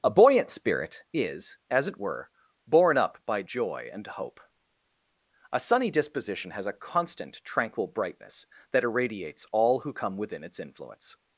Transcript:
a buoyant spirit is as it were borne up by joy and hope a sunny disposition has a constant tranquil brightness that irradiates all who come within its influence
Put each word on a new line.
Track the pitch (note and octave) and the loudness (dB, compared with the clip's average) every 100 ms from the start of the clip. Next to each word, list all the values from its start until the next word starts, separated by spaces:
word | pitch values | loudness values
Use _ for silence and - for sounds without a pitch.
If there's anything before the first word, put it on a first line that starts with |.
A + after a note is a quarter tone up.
a | B2+ | 6
buoyant | A2 B3 B3+ - | 8 10 8 2
spirit | - A#2 C#2+ D#2+ - _ | 0 0 0 -4 -10 _
is | - F#2 D2+ - - _ | -4 -4 -6 -12 -14 _
as | B2+ D3+ | 0 0
it | - | -6
were | G2 B1 - _ _ _ | -6 -6 -12 _ _ _
borne | - D#3 F3 C3+ | 4 6 6 4
up | F#2 - - | 2 -2 -4
by | G#2+ | -4
joy | F2+ B2 G#2 C2 A#1+ | -4 -4 -4 -4 -10
and | G2+ G2 | -12 -12
hope | - - - _ _ _ _ _ _ _ _ _ _ _ | -10 -10 -12 _ _ _ _ _ _ _ _ _ _ _
a | B2 | -4
sunny | - B3 A#3+ | 2 2 2
disposition | D3+ C#3+ B2+ G#2 F#2 F2+ | 0 -2 -6 -6 -8 -8
has | F#2+ G2 | -6 -6
a | |
constant | - - F3 E3+ - D2 - | -8 -2 -2 -2 -8 -10 -12
tranquil | - - A2+ - F#2 | -6 -4 -2 -4 -4
brightness | - F#2 - - - - - _ | -2 -4 -6 -16 -16 -16 -20 _
that | C3 | 0
irradiates | B2 A2+ B2 G#2 D#2+ - - | 2 0 -2 -4 -10 -12 -4
all | A2 A#2 B2+ | 2 4 2
who | D3 | -2
come | - G#2 F#2+ | -6 -6 -4
within | G#2 D#2 | -6 -8
its | D#2+ - | -12 -12
influence | D2+ - B1+ G1+ - - _ | -14 -14 -16 -14 -16 -16 _